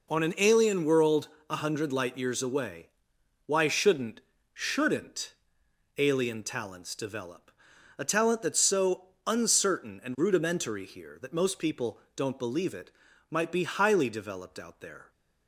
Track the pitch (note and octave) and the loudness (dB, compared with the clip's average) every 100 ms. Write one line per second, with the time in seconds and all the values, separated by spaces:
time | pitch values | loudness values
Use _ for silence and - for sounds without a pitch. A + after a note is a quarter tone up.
0 | _ D#3 D#3+ D3 G#3 A3+ A3 F#3+ D3+ D#3+ | _ 0 0 2 6 6 4 2 4 4
1 | D#3 D#3 C#3 - _ D#3 D#3 D3+ D3+ C3 | 6 2 -2 -18 _ -4 -2 -2 -2 -2
2 | B2+ B2+ B2+ A2+ C3 C#3 A#2 E2+ - _ | -2 -2 -4 -2 -2 -2 -4 -10 -18 _
3 | _ _ _ _ - D#3 D#3 - G3+ D#3 | _ _ _ _ 0 2 2 4 4 2
4 | A2+ - _ _ _ - - - D4+ C3+ | -2 -10 _ _ _ -8 -4 0 2 0
5 | - - - _ _ _ _ _ _ - | -4 -12 -12 _ _ _ _ _ _ 0
6 | C#3+ C3+ A#2+ A2+ G#2 B2+ G2+ F2+ E2+ - | 2 2 0 -4 -8 -8 -8 -12 -14 -10
7 | G#2+ F#2 F2+ E2 _ _ _ - - - | -8 -8 -12 -18 _ _ _ -20 -20 -8
8 | C#3 G#3 A3+ A3+ E3 - - G3 F#3+ F3+ | 0 2 2 0 0 2 2 4 2 0
9 | - _ - A3+ A3+ - G3 E3+ A2+ G2 | -6 _ -2 0 4 4 4 0 -6 -12
10 | B2+ B2+ F#3+ F3+ E3 F3 C3 G#2 F#2+ F#2 | -10 0 2 2 2 -2 -4 -6 -10 -16
11 | D#2 D2+ B2+ E3 F#3+ - D#3+ D3+ A#2 - | -18 -16 -8 0 0 0 -4 -2 -6 -6
12 | _ - C3+ B2+ A#2+ C#3 F3 G2 - _ | _ -4 -4 -2 -4 -2 -4 -8 -16 _
13 | _ _ _ D#3+ E3 F3+ E3+ - G#3 G3+ | _ _ _ -4 -2 -2 -4 2 4 4
14 | B2 G#2+ G#2 F#2+ F#2 - E2+ _ - D2+ | 2 -4 -8 -10 -12 -16 -18 _ -16 -16
15 | - _ _ _ | -20 _ _ _